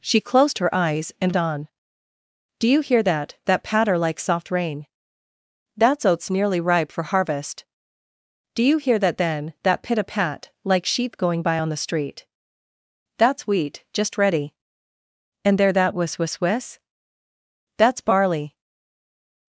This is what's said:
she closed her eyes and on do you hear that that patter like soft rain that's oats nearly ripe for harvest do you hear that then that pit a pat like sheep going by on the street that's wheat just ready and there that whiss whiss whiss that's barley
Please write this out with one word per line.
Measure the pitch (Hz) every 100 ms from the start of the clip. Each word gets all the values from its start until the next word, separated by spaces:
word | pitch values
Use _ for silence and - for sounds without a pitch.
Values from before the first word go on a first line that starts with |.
she | - 220
closed | - 254 285 -
her | 180
eyes | 190 170 151 160 -
and | 185 180
on | 165 147 151 _ _ _ _ _ _ _ _ _
do | 226
you | 285
hear | 285 240
that | 190 156 147 -
that | - 185
patter | - 214 220 175
like | 165 165
soft | - 170 -
rain | 180 170 147 147 _ _ _ _ _ _ _ _ -
that's | 233 285 208
oats | 170 -
nearly | 190 202 180
ripe | 170 175 156
for | -
harvest | 160 190 185 143 147 - _ _ _ _ _ _ _ _ _
do | -
you | 247 311
hear | 269 220
that | 190 -
then | 170 151 151 -
that | 185 180
pit | - 220
a |
pat | 196 214 170 - - _
like | 190 185 -
sheep | - 240 -
going | 180 170
by | 170 160
on | 160
the | 151
street | - 160 139 - _ _ _ _ _ _ _ _ _ -
that's | 240 277 -
wheat | 196 147 - _
just | - 208 -
ready | 202 165 147 _ _ _ _ _ _ _ _ _
and | 202 196
there | 196
that | 185 185
whiss | 175 170 -
whiss | 165 -
whiss | 175 233 - - _ _ _ _ _ _ _ _ _ -
that's | 226 254
barley | - 190 190 160 147 _ _ _ _ _ _ _ _ _ _